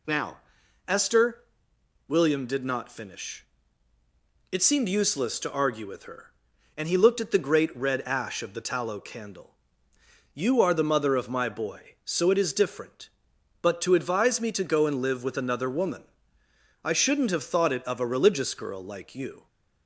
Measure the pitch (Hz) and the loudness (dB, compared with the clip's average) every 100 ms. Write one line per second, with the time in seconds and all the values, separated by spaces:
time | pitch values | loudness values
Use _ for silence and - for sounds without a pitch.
0 | - 151 98 - _ _ _ _ - 196 | -2 -4 -4 -10 _ _ _ _ -2 -2
1 | - 226 233 226 _ _ _ _ _ _ | 4 4 4 0 _ _ _ _ _ _
2 | - 156 165 139 123 135 131 123 113 - | -2 2 4 2 -2 -4 -2 -4 -6 -14
3 | 101 85 - - _ _ _ _ _ _ | -14 -12 -14 -14 _ _ _ _ _ _
4 | _ _ _ _ _ 185 - 285 208 202 | _ _ _ _ _ 0 2 2 2 2
5 | 202 143 120 - - 139 135 110 101 92 | 0 0 -4 -4 -6 0 -2 -2 -12 -12
6 | - 85 - _ _ _ _ - 160 180 | -14 -18 -20 _ _ _ _ -8 0 6
7 | 220 233 214 196 135 156 160 123 135 131 | 6 4 0 0 4 2 2 -2 -2 -2
8 | 127 131 117 - 113 107 - 127 113 104 | -2 -4 -4 -8 -8 -10 -6 -6 -4 -8
9 | - 120 104 87 - _ _ _ _ _ | -10 -14 -14 -16 -20 _ _ _ _ _
10 | _ _ _ 135 202 262 180 160 156 151 | _ _ _ -4 0 4 4 4 2 2
11 | 143 131 113 127 123 107 107 - - _ | 2 0 0 -2 -2 -2 -6 -8 -20 _
12 | - - 170 190 180 208 196 - 90 _ | -8 0 2 2 0 2 0 0 -16 _
13 | - _ _ _ _ _ 170 170 180 180 | -20 _ _ _ _ _ 0 2 4 4
14 | 147 185 240 220 226 202 170 156 151 139 | 4 2 2 2 -2 -2 0 2 2 2
15 | 131 127 127 131 127 123 131 135 185 98 | 0 0 -2 -2 -2 -2 -2 -2 -4 -6
16 | - _ _ _ _ _ _ _ - 165 | -14 _ _ _ _ _ _ _ -2 0
17 | - 285 247 170 - 170 165 127 123 120 | 2 2 0 -2 0 2 2 0 -4 -4
18 | 123 127 190 147 123 - 104 98 92 98 | -2 4 4 4 -6 -6 -8 -8 -10 -12
19 | 87 127 127 87 _ _ _ _ | -12 -10 -10 -12 _ _ _ _